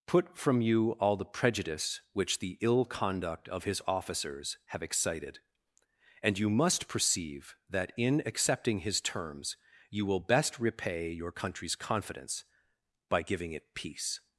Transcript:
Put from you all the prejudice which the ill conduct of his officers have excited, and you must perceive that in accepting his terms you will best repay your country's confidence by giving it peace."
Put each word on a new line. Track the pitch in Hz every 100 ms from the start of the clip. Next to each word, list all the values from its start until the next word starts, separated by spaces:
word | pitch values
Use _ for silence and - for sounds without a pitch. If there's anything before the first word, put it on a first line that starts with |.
Put | - 175 170 -
from | 147 123
you | 113 113 113
all | - 104
the | 101
prejudice | 98 - 127 107 82 78 - - _
which | 98 90 -
the | 95 -
ill | 113 123
conduct | 120 - 101 95 87 82 -
of | 92
his | 101 92 -
officers | 92 - 87 78 71 71 - _
have | 85
excited, | 82 - 92 82 71 - _ _ _ _ _ _ _ -
and | 107 98
you | 104
must | 110 170 - -
perceive | - - 95 80 69 - - _
that | 95 92 -
in | 120 147
accepting | 123 - - 131 - 104
his | 104 92
terms | - 104 82 71 71 - _ - _
you | 104
will | 98 95
best | 92 123 151 -
repay | 117 - 104 85 82
your | 85 85
country's | - 95 - 87
confidence | - - 110 - - 67 - - _ _ _ _ _ _
by | 90
giving | 85 92 85
it | 78 _
peace." | - 80 - - - _